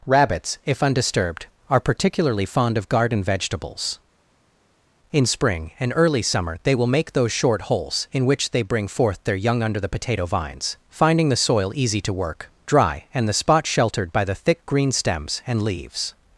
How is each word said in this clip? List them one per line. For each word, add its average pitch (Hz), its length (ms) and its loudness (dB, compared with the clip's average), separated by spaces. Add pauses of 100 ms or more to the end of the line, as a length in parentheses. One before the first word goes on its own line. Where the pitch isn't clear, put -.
Rabbits, 131 580 2
if 139 160 -2
undisturbed, 117 640 0 (240)
are 131 100 4
particularly 120 680 0
fond 120 280 0
of 107 140 -2
garden 113 340 2
vegetables. - 760 -4 (1120)
In 135 160 2
spring 85 520 -2
and 127 160 -2
early 156 280 2
summer 85 400 -2
they 135 100 2
will 120 140 2
make 139 260 0
those 120 180 2
short 110 320 2
holes 82 480 -4
in 131 140 0
which 135 260 0
they 123 120 0
bring 104 240 -2
forth 104 360 -2
their 104 120 -2
young 117 260 0
under 107 180 -2
the 98 160 -4
potato 98 300 -2
vines, 80 540 -4 (100)
finding 160 400 2
the 123 80 2
soil 104 380 0
easy 113 260 0
to 104 120 -4
work, 90 380 -6 (140)
dry, 98 480 2
and 117 160 0
the 101 60 0
spot 160 320 2
sheltered 107 440 0
by 104 140 0
the 95 80 -4
thick - 320 -2
green 139 260 0
stems - 540 -4
and 117 160 -2
leaves. 90 540 -6 (240)